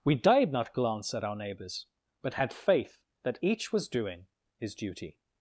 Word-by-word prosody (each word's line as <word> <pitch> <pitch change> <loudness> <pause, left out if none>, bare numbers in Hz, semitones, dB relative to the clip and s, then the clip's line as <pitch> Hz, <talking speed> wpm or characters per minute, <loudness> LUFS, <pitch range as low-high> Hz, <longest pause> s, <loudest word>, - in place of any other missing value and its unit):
We 150 +1 +6
dared 250 - +7
not 120 -3 -1
glance 110 -5 0
at 110 - -3
our 105 -1 -2
neighbors, 100 -3 -7 0.4
but - - -3
had - - 0
faith - - +2 0.2
that 125 - -3
each 220 +6 +1
was 210 -5 +1
doing 95 -7 -4 0.3
his 105 -2 -6
duty. 100 -5 -9
115 Hz, 180 wpm, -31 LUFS, 105-145 Hz, 0.4 s, dared